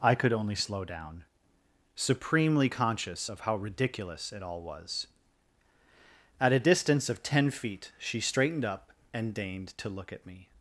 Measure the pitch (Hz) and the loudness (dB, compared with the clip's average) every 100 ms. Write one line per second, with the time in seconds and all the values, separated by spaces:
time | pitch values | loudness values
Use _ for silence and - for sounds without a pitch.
0 | 117 123 123 113 107 101 - 98 92 85 | 6 6 4 2 0 -2 -4 -4 -6 -8
1 | 80 82 - _ _ _ _ _ _ - | -10 -14 -18 _ _ _ _ _ _ -6
2 | - 127 - 160 156 151 135 - 117 113 | 0 0 2 4 6 6 4 2 0 0
3 | - 85 - 101 113 110 104 92 131 - | -6 -8 -8 -6 -2 -2 -4 -2 -2 -2
4 | 92 80 - 104 90 87 85 76 80 - | -8 -8 -10 -10 -8 -8 -8 -12 -10 -10
5 | - _ _ _ _ _ _ _ _ _ | -10 _ _ _ _ _ _ _ _ _
6 | - - _ _ 127 131 156 180 - 147 | -20 -20 _ _ 4 6 6 6 4 2
7 | - 113 - 143 143 - 113 95 - _ | 2 -4 0 2 2 0 -8 -8 -14 _
8 | - 113 - - 143 165 113 98 _ _ | -6 -4 0 2 2 0 -4 -4 _ _
9 | _ 117 113 104 98 95 92 - 107 95 | _ -6 -4 -4 -6 -6 -10 -10 -8 -8
10 | 92 95 95 92 92 - | -10 -14 -14 -20 -20 -20